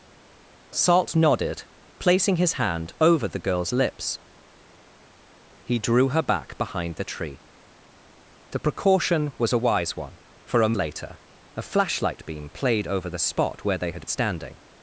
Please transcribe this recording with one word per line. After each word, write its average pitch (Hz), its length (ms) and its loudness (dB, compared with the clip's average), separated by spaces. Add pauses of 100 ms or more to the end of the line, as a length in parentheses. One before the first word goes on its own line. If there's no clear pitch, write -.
(720)
Salt 180 400 2
nodded, 123 520 2 (340)
placing 185 380 2
his 170 160 2
hand 82 460 -2
over 156 280 4
the - 180 -6
girl's 90 260 0
lips. - 460 -2 (1400)
He 123 160 -2
drew 120 300 4
her 151 160 0
back - 340 -4
behind 85 380 -4
the 98 80 -4
tree. 73 380 -6 (1080)
The - 80 -6
precaution 156 800 2
was 117 140 2
a 123 60 2
wise 107 380 0
one, 71 220 -10 (280)
for 117 180 2
a 110 120 2
later, 80 460 -6 (380)
a 113 40 -6
flashlight - 640 -2
beam 76 260 -8
played 113 360 0
over 92 220 -2
the 85 100 -6
spot - 460 -2
where 95 120 2
they 85 140 -2
had 80 160 -10
standing. 87 540 -4 (220)